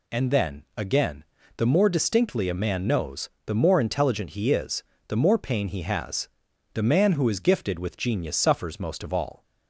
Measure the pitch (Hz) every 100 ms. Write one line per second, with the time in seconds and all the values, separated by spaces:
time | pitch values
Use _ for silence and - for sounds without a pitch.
0 | _ 120 127 131 82 71 - - 98 135
1 | 107 73 - _ _ - 117 156 202 165
2 | - 233 233 - 92 90 107 92 98 139
3 | 73 65 - _ - 107 160 185 113 -
4 | 143 107 87 92 110 107 69 - _ _
5 | _ 110 160 220 - 113 98 92 85 92
6 | 64 - - _ _ _ _ - 110 160
7 | 202 147 123 98 - 95 - 82 90 -
8 | 123 104 82 - - 143 85 - 85 -
9 | 78 87 76 - _ _